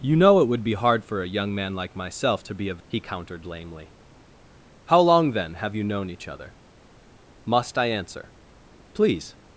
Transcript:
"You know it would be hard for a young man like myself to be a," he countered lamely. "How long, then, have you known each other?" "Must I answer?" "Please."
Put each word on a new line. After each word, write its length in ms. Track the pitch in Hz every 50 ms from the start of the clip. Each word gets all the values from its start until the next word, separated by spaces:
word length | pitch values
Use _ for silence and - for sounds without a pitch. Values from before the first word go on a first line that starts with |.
| 131
"You 120 | 135 156
know 260 | 160 180 202 202 190
it 60 | 147
would 160 | 117 120 117 104
be 100 | 113 107
hard 320 | 95 117 120 117 113 101
for 160 | - 107 98
a 60 | 90
young 260 | 90 95 101 101 101 101
man 220 | 101 98 95 95
like 200 | 92 92 90 -
myself 460 | 95 92 92 - - - 127 104 - -
to 100 | - 104
be 140 | 95 101 95
a," 140 | 90 85 - -
he 100 | - 117
countered 480 | - - 101 90 87 - 90 85 82
lamely. 480 | 87 85 82 85 85 80 78 78 - - - - - - - - - - - - - - - - - - - _
"How 120 | - 165 175
long, 320 | 175 170 170 170 165 147
then, 240 | 113 107 87 80 82
have 180 | 87 107 104
you 120 | 101 107 104
known 260 | 104 104 101 98 92
each 160 | 87 - -
other?" 300 | - 69 69 69 67 - - - - _ - - - - - - - - - - _ - - -
"Must 340 | 113 117 123 123 - - 127
I 80 | 120 117
answer?" 420 | 113 104 92 - - - - - - - - - - - - - - - - -
"Please." 440 | - - 214 214 - 160 - - - - - - -